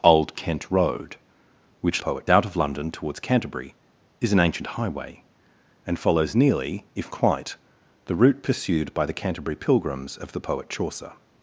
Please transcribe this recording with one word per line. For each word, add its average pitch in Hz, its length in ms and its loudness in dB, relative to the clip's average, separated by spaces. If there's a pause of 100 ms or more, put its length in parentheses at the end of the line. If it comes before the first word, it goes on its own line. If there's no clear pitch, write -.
Old 80 320 6
Kent - 360 -4
road, 78 460 0 (640)
which 87 200 0
poet 69 300 -4
out 98 180 6
of 90 100 -8
London 73 360 -2
towards 76 280 -8
Canterbury, 71 540 -2 (460)
is 104 120 0
an 98 80 6
ancient 87 280 2
highway, 71 560 -8 (600)
and 87 120 -4
follows 82 380 2
nearly, 101 580 2
if - 180 -8
quite, 76 460 -2 (480)
the 90 100 -2
route 131 280 6
pursued 80 500 -2
by 78 120 0
the 78 80 -4
Canterbury 80 440 -4
pilgrims 69 600 -2
of - 160 -14
the - 80 -6
poet 69 280 -6
Chaucer. - 440 -8 (300)